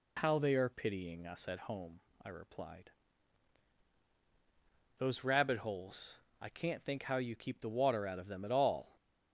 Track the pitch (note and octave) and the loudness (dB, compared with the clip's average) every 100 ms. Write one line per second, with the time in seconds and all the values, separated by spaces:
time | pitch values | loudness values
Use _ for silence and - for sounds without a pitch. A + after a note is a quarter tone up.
0 | _ - D#3 D#3 C#3+ C3 B2+ - A2 G2 | _ 0 4 6 6 6 4 2 -2 -2
1 | F2 E2+ E2+ F2 - F2+ - G#2 E2+ E2+ | -4 -6 -8 -6 -6 -6 -6 -6 -8 -14
2 | _ _ A2 E2+ E2+ - E2 E2+ G#2 _ | _ _ -12 -12 -12 -10 -10 -12 -18 _
3 | _ _ _ _ _ _ _ _ _ _ | _ _ _ _ _ _ _ _ _ _
4 | _ _ _ _ _ _ _ _ _ _ | _ _ _ _ _ _ _ _ _ _
5 | C3 B2 C3 C3+ C#3 A#2 A2+ F#2+ F#2+ - | -2 0 2 4 4 2 0 -4 -8 -12
6 | - - _ _ G#2 - E3 D3 - C#3 | -16 -18 _ _ -14 -4 -4 -2 -4 -6
7 | - C3 B2 A2+ - A#2+ A2+ A#2 C3+ A2+ | -2 0 0 -4 -6 -6 -4 2 4 4
8 | G2 F2+ F#2+ F#2+ G#2 B2+ C3 D2+ - - | -2 -4 -6 -6 0 4 4 2 -6 -20
9 | _ _ _ | _ _ _